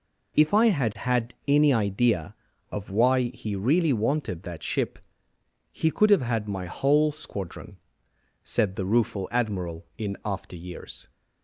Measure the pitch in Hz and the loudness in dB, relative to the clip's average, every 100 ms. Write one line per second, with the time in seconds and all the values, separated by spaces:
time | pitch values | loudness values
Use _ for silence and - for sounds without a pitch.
0 | _ _ _ - 151 208 233 147 120 - | _ _ _ 0 4 4 4 2 0 -2
1 | 127 123 120 - - 147 151 120 101 98 | 0 0 -2 -8 0 4 4 4 0 2
2 | 120 90 80 - _ _ _ 104 101 98 | 2 2 -4 -14 _ _ _ -8 -4 2
3 | 127 131 123 - 110 98 107 170 165 113 | 2 2 -2 -4 -4 -2 2 2 2 0
4 | 113 151 - 85 90 85 - - 120 - | 0 0 -2 -6 -6 -8 -4 -2 -2 -6
5 | - _ _ _ _ _ _ - 160 - | -20 _ _ _ _ _ _ -2 -2 2
6 | 208 190 120 117 107 98 90 - 139 147 | 4 4 2 -2 0 -4 -4 -2 2 2
7 | 156 - - 101 90 82 - 95 _ _ | 2 -2 -8 -6 -6 -8 -12 -14 _ _
8 | _ _ _ _ - - 101 95 95 120 | _ _ _ _ -4 0 0 0 2 2
9 | 113 101 92 120 110 98 87 82 - - | 2 -4 -2 -2 -2 -2 -4 -8 -12 -6
10 | 104 98 107 98 - 87 90 82 - - | -6 -4 -4 -4 -6 -10 -8 -8 -10 -12
11 | - _ _ _ | -14 _ _ _